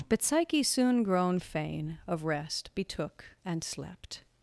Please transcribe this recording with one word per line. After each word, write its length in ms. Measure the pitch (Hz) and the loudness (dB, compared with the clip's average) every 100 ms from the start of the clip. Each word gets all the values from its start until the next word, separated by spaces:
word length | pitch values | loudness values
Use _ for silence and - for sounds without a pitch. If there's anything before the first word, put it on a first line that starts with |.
| - | 2
But 140 | 220 | 2
Psyche 400 | - 302 330 302 | 4 2 4 2
soon 400 | 262 - 254 247 | 4 4 4 4
grown 360 | 202 185 180 180 | 4 4 4 2
fain 600 | - 160 156 156 151 160 - | 0 -4 -4 -6 -6 -8 -4
Of 160 | 170 | -4
rest, 480 | 156 147 156 - - | 0 -2 -4 -8 -6
betook 520 | - 190 - 160 - - - | -6 -6 -4 -6 -8 -20 -12
and 180 | 185 165 | -6 -4
slept. 600 | - - - 180 - - _ _ | -4 -8 -10 -14 -16 -16 _ _